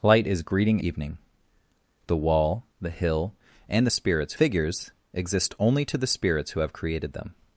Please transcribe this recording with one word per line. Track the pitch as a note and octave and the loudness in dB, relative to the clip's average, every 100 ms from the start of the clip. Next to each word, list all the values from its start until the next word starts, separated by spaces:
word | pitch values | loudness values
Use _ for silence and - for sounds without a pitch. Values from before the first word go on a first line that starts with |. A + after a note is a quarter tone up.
Light | G#2 A2 | 6 6
is | - F2+ | 4 -2
greeting | D#2 F#2+ G#2+ G#2+ | 0 2 4 2
evening. | E2+ D#2 D2+ D#2+ _ _ _ _ _ _ _ _ | 0 -4 -8 -10 _ _ _ _ _ _ _ _
The | - E2 | -2 0
wall, | D#2 D#2+ D#2 G#2 - _ | 2 2 2 -2 -10 _
the | E2+ | -10
hill, | E2 F2 D#2+ F#2+ - _ - - | -2 0 0 -2 -8 _ -20 -4
and | A2 B2 | 0 0
spirits | - - D#2+ D2 - | 0 0 0 -2 0
figures | D#3 F#2 D#2 F2+ - _ _ | 0 2 0 -4 -12 _ _
exist | F#2 F2+ F#2+ - - | -8 -2 -2 -2 0
only | G#2+ C#3+ | 2 2
to | C#3+ C3+ | -2 -4
the | A#2+ | -4
spirits | - F#2 D#2 C#2+ | -2 0 0 -2
who | - | -4
have | D#2 | -4
created | - E2 D#2+ D2+ | -4 -4 -4 -6
them. | C#2+ D2+ - _ | -10 -14 -16 _